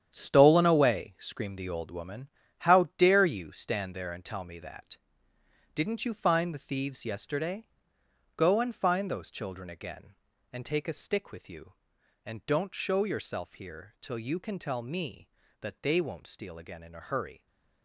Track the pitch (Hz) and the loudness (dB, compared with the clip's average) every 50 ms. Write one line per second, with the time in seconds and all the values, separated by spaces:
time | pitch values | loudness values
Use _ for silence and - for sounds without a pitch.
0 | _ _ _ - - - - 143 139 151 160 170 175 170 165 151 143 123 107 87 | _ _ _ -6 -6 4 8 10 10 10 10 8 6 6 6 6 6 4 4 0
1 | - 90 _ _ - - - - 107 98 98 95 92 92 87 82 82 80 87 87 | -6 -10 _ _ -12 -12 -8 -6 -8 -6 -6 -6 -6 -4 -4 -4 -6 -6 -8 -8
2 | 85 90 98 120 135 - _ _ _ _ _ _ - 165 180 190 180 147 _ - | -8 -8 -10 -12 -14 -16 _ _ _ _ _ _ 4 6 6 6 6 2 _ 4
3 | 180 180 196 202 196 170 120 95 85 76 - - - - 117 104 98 92 90 95 | 6 6 8 6 4 2 0 -4 -8 -8 -8 -8 -6 -4 -4 -4 -4 -6 -6 -6
4 | 92 90 87 90 87 - 113 98 92 87 85 85 85 76 - - - _ - _ | -6 -6 -6 -8 -8 -8 -8 -8 -8 -8 -12 -12 -12 -12 -14 -14 -16 _ -20 _
5 | _ _ _ _ _ _ _ _ _ _ _ _ _ _ _ - 160 202 226 233 | _ _ _ _ _ _ _ _ _ _ _ _ _ _ _ -2 -2 -2 -2 -2
6 | - 240 214 - - 185 165 165 175 175 160 143 - - 143 135 135 139 135 - | -4 -4 -6 0 2 4 4 4 2 -2 -6 -8 -6 -4 -2 -2 -2 -4 -4 -6
7 | - 117 101 101 - - 147 139 151 170 185 220 226 _ _ _ _ _ _ _ | -4 -4 -2 -2 -2 -2 -2 -4 -2 -4 -6 -8 -12 _ _ _ _ _ _ _
8 | _ _ _ _ _ _ _ - 160 170 196 220 240 247 220 _ - 180 180 185 | _ _ _ _ _ _ _ 4 4 6 6 4 0 -2 -2 _ 2 2 2 2
9 | 202 190 131 92 - - - - 110 95 92 90 95 87 87 _ - 90 78 - | 0 -2 -4 -4 -4 -8 -6 -4 -6 -6 -6 -8 -10 -12 -10 _ -8 -8 -8 -10
10 | - - 98 _ _ _ _ _ _ _ - 123 127 - 151 151 - - 151 - | -16 -20 -20 _ _ _ _ _ _ _ -12 -10 -6 -2 -4 -2 -2 -2 -4 -4
11 | - - 208 202 _ - - 90 - - 90 78 - - _ _ _ _ _ _ | -2 0 -2 -2 _ -6 -16 -14 -14 -14 -14 -14 -14 -16 _ _ _ _ _ _
12 | _ _ _ _ _ 110 113 107 _ - 147 156 196 190 - - - - 190 190 | _ _ _ _ _ -10 -10 -10 _ 0 0 0 0 -4 -8 -8 -2 0 0 0
13 | 214 208 151 104 - - - 95 87 _ - - 98 90 80 80 87 104 _ _ | 0 0 -2 -2 -2 -2 -4 -4 -8 _ -12 -14 -12 -12 -12 -14 -16 -20 _ _
14 | - - 123 113 110 123 156 180 - 214 202 180 - 151 131 123 117 120 156 185 | -10 -8 -6 -6 -4 -4 -4 -4 -4 -6 -8 -6 -4 -4 -4 -4 -6 -6 -6 -6
15 | 175 120 - - - _ _ _ _ _ _ _ - 104 - _ - 135 156 180 | -6 -6 -10 -14 -20 _ _ _ _ _ _ _ -10 -10 -10 _ -2 0 0 0
16 | 165 131 92 - - - - - 113 90 82 82 85 - 92 82 82 85 82 82 | 0 -2 -6 -8 -8 -10 -8 -8 -8 -10 -10 -12 -12 -12 -12 -12 -14 -14 -16 -16
17 | - - 139 127 98 69 69 - _ _ _ _ _ _ _ _ | -8 -4 -4 -4 -4 -4 -12 -18 _ _ _ _ _ _ _ _